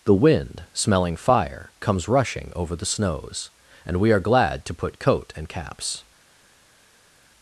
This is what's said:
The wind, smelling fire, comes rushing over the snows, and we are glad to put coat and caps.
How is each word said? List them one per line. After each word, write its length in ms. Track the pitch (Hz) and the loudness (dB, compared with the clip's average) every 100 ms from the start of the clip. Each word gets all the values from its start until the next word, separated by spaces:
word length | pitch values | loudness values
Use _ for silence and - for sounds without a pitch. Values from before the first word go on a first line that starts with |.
The 100 | - | 6
wind, 480 | 98 151 120 65 - - | 6 6 4 -2 -12 -12
smelling 420 | - - 95 87 | -4 2 2 2
fire, 580 | 82 - 120 73 64 - _ | -2 2 2 2 -10 -18 _
comes 280 | - 95 87 | -2 -2 2
rushing 440 | 135 127 - 69 | 0 0 -6 -10
over 200 | - 82 | -8 -6
the 120 | 85 - | -6 -6
snows, 640 | - 101 71 - - - _ _ - | -2 -2 -4 -8 -12 -14 _ _ -18
and 120 | - 90 | -4 2
we 140 | 110 | 4
are 80 | 104 | 4
glad 460 | 95 123 92 69 | 4 2 2 -2
to 100 | - | -10
put 240 | 82 78 - | -6 -6 -2
coat 360 | - 90 - | 0 0 -4
and 140 | - 78 | -14 -10
caps. 560 | 95 85 - - - _ _ _ _ _ _ _ _ _ _ _ _ _ _ | -10 -12 -10 -10 -10 _ _ _ _ _ _ _ _ _ _ _ _ _ _